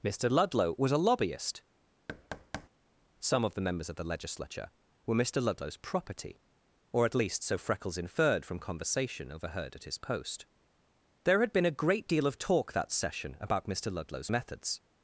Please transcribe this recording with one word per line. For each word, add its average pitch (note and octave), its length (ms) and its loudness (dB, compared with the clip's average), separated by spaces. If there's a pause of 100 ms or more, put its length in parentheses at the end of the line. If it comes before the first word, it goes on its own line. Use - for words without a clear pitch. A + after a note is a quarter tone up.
Mister G#2+ 260 0
Ludlow B2 480 4
was C3 140 2
a C#3+ 60 4
lobbyist. E3+ 640 0 (1600)
Some B2 260 2
of G2+ 100 0
the G2 60 -2
members F2+ 280 0
of D#2+ 80 -8
the E2 100 -6
Legislature - 640 -8 (360)
were A2+ 80 0
Mister B2 260 2
Ludlow's F2+ 360 -2
property - 640 -6 (520)
or A#2+ 140 4
at A2+ 100 2
least A2+ 280 0
so G2 160 0
Freckles F#2 400 -2
inferred G2 480 2
from F2 160 -6
conversation F2 680 -4
overheard D#2+ 460 -8
at - 80 -16
his - 160 -10
post. - 460 -6 (800)
There F#3+ 160 6
had A#3 100 2
been F3+ 140 4
a E3 160 2
great F#3+ 260 2
deal D3+ 180 4
of C#3 140 2
talk F3 320 2
that - 220 -2
session - 480 -4
about G2 260 0
Mister G2 240 -4
Ludlow's D#2+ 400 -6
methods. - 540 -4 (220)